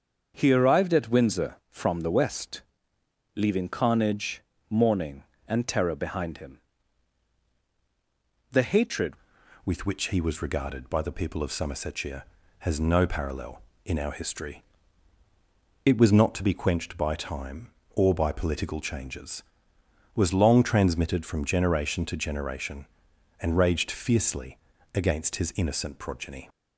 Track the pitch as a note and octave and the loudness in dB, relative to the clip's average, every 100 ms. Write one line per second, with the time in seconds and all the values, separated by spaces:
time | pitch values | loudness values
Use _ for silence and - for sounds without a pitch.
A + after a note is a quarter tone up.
0 | _ _ _ - C#3+ B2+ B2+ D#3+ F#3 E3 | _ _ _ 0 4 6 6 4 4 0
1 | G#2+ A#2+ A#2 F2+ C#2 - _ - G#2 E2+ | 4 4 4 2 -4 -6 _ -4 -2 0
2 | E2 G2+ C#3 - - - _ _ _ _ | 0 0 0 -4 -12 -16 _ _ _ _
3 | _ _ _ - G#2 F#2 F2+ - A#2+ A2+ | _ _ _ -2 0 0 -4 0 2 2
4 | G#2+ G#2 - - _ _ _ G#2+ A#2 G2+ | 0 -2 -6 -12 _ _ _ 2 2 2
5 | D#2 C#2 _ _ - A2+ A#2+ G#2+ F2+ D2 | -4 -10 _ _ -4 -4 -2 -2 -2 -2
6 | E2+ - E2+ D#2 C#2 C#2 _ _ _ _ | -6 -4 -6 -10 -16 -20 _ _ _ _
7 | _ _ _ _ _ _ _ _ _ _ | _ _ _ _ _ _ _ _ _ _
8 | _ _ _ _ _ B2+ B2 G3+ A#3 - | _ _ _ _ _ 0 2 2 2 -2
9 | E2 - _ _ _ - - F2 G2 - | -4 -4 _ _ _ -8 -4 -2 -2 -4
10 | - F#2+ D#2+ D2+ D2+ D2 C#2 C2+ B1+ D#2+ | -2 0 0 -4 -4 -4 -4 -10 -4 -2
11 | D#2 - E2 D#2+ C#2+ - D2+ C#2 - - | -2 -4 -4 -4 -6 -4 -6 -6 -8 -8
12 | D2 C2+ - _ _ _ F2 D2+ D#2+ F2 | -8 -10 -16 _ _ _ -4 0 2 4
13 | F2 D#2+ C#2 C2 B1 B1+ - _ - D#2+ | 2 0 -4 -8 -12 -16 -20 _ -4 -4
14 | C#2+ - - - D2 - _ _ _ _ | -4 -6 -10 -10 -12 -12 _ _ _ _
15 | _ _ _ _ _ _ _ _ C3+ A#2 | _ _ _ _ _ _ _ _ 0 6
16 | A2+ G#2 A2+ - G2 F#2 F#2+ E2+ - - | 8 8 6 2 0 2 0 0 -4 -4
17 | D#2 D2+ - D2 C2+ D2+ A#2+ _ _ - | -4 -4 -6 -10 -10 -12 -16 _ _ 2
18 | F#2+ E2+ D2+ - E2 D2+ D#2 D#2 - C#2 | 2 4 0 0 -4 -2 -4 -6 -8 -10
19 | C2 - - - _ _ _ _ _ _ | -10 -14 -14 -16 _ _ _ _ _ _
20 | _ - F2+ F#2+ G#2+ A#2+ B2 A2 F#2+ E2 | _ 0 2 6 6 6 6 4 4 2
21 | D#2+ F2 - D#2 D2 F2+ F2+ D#2+ D2+ - | 0 -2 -4 -6 -2 0 2 0 -2 -4
22 | E2+ E2 - D2 C#2 C2+ - C#2+ C#2 _ | -4 -4 -6 -6 -6 -8 -10 -12 -16 _
23 | _ _ _ _ F2 E2 F2+ E2+ - - | _ _ _ _ 0 4 4 2 -2 -4
24 | - A#2 - D2 B1+ - _ _ _ G2+ | 2 2 2 -6 -12 -18 _ _ _ -2
25 | F2+ D#2 - - F2 - E2 - D2 C#2 | 0 0 -4 -4 -4 -2 -2 -2 -8 -10
26 | - C2+ - C2+ - _ _ | -12 -10 -12 -14 -16 _ _